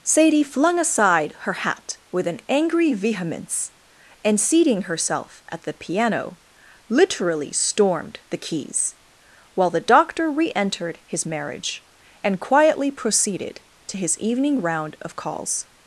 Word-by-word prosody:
Sadie 310 -1 +5
flung 295 +5 +1
aside 195 - +3
her - - -3
hat - - -4
with 180 -1 -2
an 170 - -4
angry 325 +3 +2
vehemence, 205 -6 -3 0.5
and, 210 0 +3
seating 275 - +4
herself 165 -4 -3
at 165 -1 -11
the 150 - -7
piano, 215 +9 -2 0.5
literally 175 - +2
stormed 190 -7 +1
the - - -5
keys, - - -2 0.6
while 185 -1 +3
the 165 -1 -1
Doctor 325 - +4
re 320 +3 0
entered 180 -5 -3
his 175 -1 -3
marriage 160 -3 -6 0.4
and 195 -3 -1
quietly 285 0 +4
proceeded 215 -8 0 0.3
to 200 - -7
his 170 -4 0
evening 260 +6 0
round 160 -5 -3
of - - -13
calls. - - -4
210 Hz, 130 wpm, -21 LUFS, -, 0.6 s, Sadie